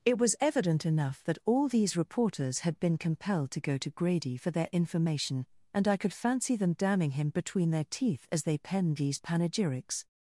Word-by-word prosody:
It 240 +1 +4
was 235 -2 +5
evident 245 - +2
enough 150 -5 0
that 165 -2 -1
all 260 +6 +4
these 215 -9 +2
reporters 165 - 0
had 170 -2 -2
been 170 -2 +2
compelled 160 -2 -2
to - - -4
go 145 -3 -1
to 145 +3 -5
Grady 170 -5 -1
for 125 +8 -4
their 165 -1 -1
information, 165 -6 0 0.3
and 200 0 +2
I 205 - +5
could 200 0 -1
fancy 250 +4 0
them 190 -6 +1
damning 185 -3 +1
him 150 +2 -1
between 175 +2 0
their 160 -1 0
teeth 225 - -2
as 170 -3 +1
they 155 0 0
penned 170 -1 -1
these 140 -1 -1
panegyrics. 170 -4 -1
170 Hz, 195 wpm, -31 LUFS, 150-200 Hz, 0.3 s, was